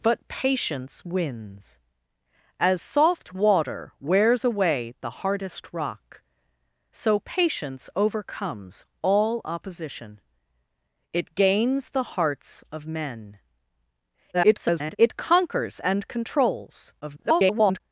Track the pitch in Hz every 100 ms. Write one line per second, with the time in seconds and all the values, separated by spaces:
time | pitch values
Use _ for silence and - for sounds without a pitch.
0 | 226 - _ - 269 262 - 139 131 -
1 | 175 180 160 117 104 98 - - _ _
2 | _ _ _ _ _ _ 180 185 - 294
3 | 320 349 - 185 214 185 139 98 76 _
4 | 139 190 220 240 254 208 180 139 117 -
5 | 120 - 190 196 190 - - 170 143 98
6 | _ - _ _ _ _ _ _ _ -
7 | 220 208 - - 349 - 143 131 - -
8 | 208 220 - - 190 110 92 - - _
9 | 185 202 220 233 - 170 196 170 156 -
10 | 107 104 _ _ _ _ _ _ _ _
11 | _ 180 - - 196 202 240 269 - 269
12 | 247 - 160 139 - - _ 156 151 160
13 | 147 117 104 101 _ _ _ _ _ _
14 | _ _ _ 180 208 214 - 170 151 -
15 | 226 - - 359 359 160 107 - 185 202
16 | - 233 233 - 240 120 101 - - _
17 | 151 147 - 339 190 214 208 190 _